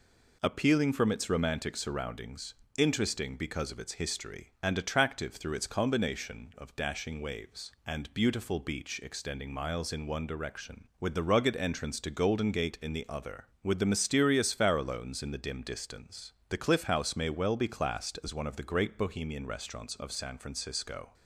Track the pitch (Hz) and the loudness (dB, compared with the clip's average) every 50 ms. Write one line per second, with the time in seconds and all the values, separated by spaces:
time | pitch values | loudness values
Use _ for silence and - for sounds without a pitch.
0 | _ _ _ _ _ _ _ _ - - - - - 139 156 151 147 139 135 - | _ _ _ _ _ _ _ _ -2 -2 0 4 6 6 8 8 6 4 4 6
1 | 120 107 98 - - - 90 85 85 80 80 78 - 82 - - - - 71 69 | 4 4 4 2 2 2 4 4 4 2 2 0 -2 -4 -4 -2 -4 -2 -2 -2
2 | 64 60 58 57 60 58 65 - - - - _ - _ _ - 147 151 135 - | -2 -4 -6 -8 -10 -10 -10 -12 -12 -14 -14 _ -20 _ _ 4 4 4 4 2
3 | 107 - - - 76 65 67 65 - 76 - 80 76 67 - 62 57 - - - | 2 0 0 -2 -4 -4 -4 -6 -6 -4 -2 -4 -4 -4 -4 -10 -10 -12 -4 -4
4 | 85 - - - - 52 50 - - _ _ _ - 95 92 92 - - - 135 | -2 -2 -2 -6 -6 -10 -12 -12 -14 _ _ _ 0 0 0 0 -2 2 4 4
5 | 135 131 - - 82 64 - - - 80 76 65 - - - 95 113 131 131 120 | 4 4 2 -6 -6 -6 -6 -6 -4 -4 -2 -2 -4 -2 0 0 2 2 2 2
6 | 101 73 67 - - - - 57 60 73 - - 71 67 _ - 76 73 71 - | 2 0 -2 -4 -8 -10 -10 -12 -14 -18 -14 -14 -16 -12 _ -4 -4 -2 -2 -4
7 | - 80 80 76 73 73 64 55 53 - _ - - - - _ _ 82 80 78 | -8 -6 -6 -6 -4 -6 -6 -8 -10 -14 _ -14 -14 -14 -16 _ _ -4 -4 -4
8 | 71 - - - 110 123 120 117 - - 95 80 69 - 73 65 - - - - | -4 -4 0 4 4 4 4 2 -2 -2 -2 -2 -2 -4 -6 -6 -6 -8 -10 -8
9 | 64 67 - - - 71 71 67 69 69 69 67 69 80 85 85 80 - - 78 | -8 -10 -10 -8 -6 -6 -6 -6 -6 -6 -6 -4 -4 -2 -2 -2 -2 -4 -4 -6
10 | 76 73 76 78 80 78 80 76 78 71 - - - - - 80 - _ _ _ | -4 -2 -2 -2 -2 -4 -4 -4 -4 -6 -6 -10 -12 -12 -14 -16 -18 _ _ _
11 | 92 92 73 87 82 85 101 120 123 135 - - 92 87 82 - - 76 69 - | -4 0 0 0 4 6 6 6 6 4 2 2 0 0 0 -2 -4 -4 -4 -4
12 | - 82 73 - 87 95 110 107 107 107 90 87 85 82 - - - 78 78 80 | -6 -6 0 4 4 4 6 4 2 2 2 2 0 0 -2 -4 -6 -4 -4 -4
13 | - - 76 71 - 60 50 - - _ _ _ - 95 98 92 101 98 101 98 | -4 -4 -8 -8 -8 -8 -12 -12 -16 _ _ _ 0 0 2 4 6 4 4 4
14 | - - - 139 143 143 139 131 117 - - - 113 98 85 76 67 65 64 60 | 2 4 6 6 6 8 6 6 4 2 2 4 6 6 6 4 2 0 -4 -4
15 | 60 64 69 - 73 71 71 67 71 69 65 64 60 - 60 - - - - 55 | -6 -8 -8 -6 -6 -6 -6 -4 -6 -6 -6 -6 -6 -6 -6 -8 -8 -10 -10 -14
16 | - - - - - - _ _ _ _ - - - 147 165 165 - - 87 78 | -12 -16 -16 -16 -16 -16 _ _ _ _ -6 -2 4 4 4 4 4 2 2 2
17 | 71 - - 82 82 80 76 80 90 101 117 120 123 107 - - 78 65 58 55 | 2 0 0 0 0 0 0 2 2 2 2 2 0 -4 0 -2 -2 -2 -2 -4
18 | - - - - - 76 78 76 76 73 69 71 71 - 85 87 104 110 - - | -6 -8 -8 -8 -8 -6 -6 -4 -4 -4 -4 -6 -6 0 2 2 2 2 0 -2
19 | 104 90 - 90 80 78 73 71 67 62 53 52 - - - 60 57 - - - | -4 -2 -2 -4 -6 -4 -4 -6 -6 -6 -6 -8 -8 -10 -10 -10 -10 -10 -8 -8
20 | 69 69 - - - 65 65 - - 71 67 - - - - - - - - 50 | -8 -8 -6 -6 -6 -6 -10 -10 -10 -10 -8 -8 -8 -4 -6 -6 -6 -6 -8 -10
21 | 50 - _ _ _ | -10 -14 _ _ _